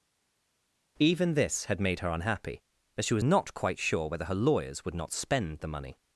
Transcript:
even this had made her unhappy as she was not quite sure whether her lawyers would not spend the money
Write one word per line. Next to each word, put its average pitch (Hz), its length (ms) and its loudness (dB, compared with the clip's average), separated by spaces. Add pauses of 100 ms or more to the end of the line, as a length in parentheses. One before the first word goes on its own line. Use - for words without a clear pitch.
(1000)
even 170 360 4
this 120 300 0
had 92 140 0
made 92 200 2
her 92 100 -2
unhappy 90 500 -2 (380)
as 107 80 -2
she - 100 2
was 107 100 4
not 160 320 2
quite 92 240 -2
sure 80 320 -2
whether 82 160 -4
her 95 80 -2
lawyers 95 500 0
would 85 100 -6
not 80 200 -6
spend 92 460 -2
the 85 80 -6
money 71 280 -8 (200)